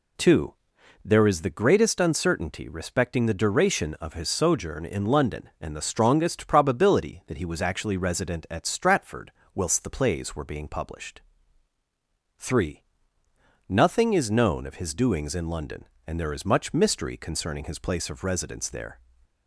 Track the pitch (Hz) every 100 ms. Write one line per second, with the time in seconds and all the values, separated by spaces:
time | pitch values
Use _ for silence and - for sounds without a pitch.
0 | _ - 180 131 69 _ _ _ - _
1 | - 107 107 87 87 - 113 202 226 -
2 | 175 151 180 - 80 - 62 80 - -
3 | 123 127 113 95 107 107 196 - 78 76
4 | 80 82 80 - 160 147 85 78 82 101
5 | 101 143 127 - - _ 85 76 - -
6 | 113 156 170 - - 151 143 123 202 131
7 | 82 87 - 73 87 82 90 92 110 95
8 | 90 87 85 82 - 82 - - 180 196
9 | - 64 - _ _ - 87 - - -
10 | 131 76 65 - 71 76 76 - - -
11 | - - _ _ _ _ _ _ _ _
12 | _ _ _ _ - 127 80 71 _ _
13 | _ _ _ _ _ _ - 95 175 -
14 | 233 196 113 113 113 67 67 - 85 76
15 | 127 82 73 87 82 82 69 50 - _
16 | - 82 78 71 95 143 - 170 208 -
17 | 67 62 - - 85 73 76 78 - 87
18 | - 78 95 90 69 58 - 60 55 -
19 | _ _ _ _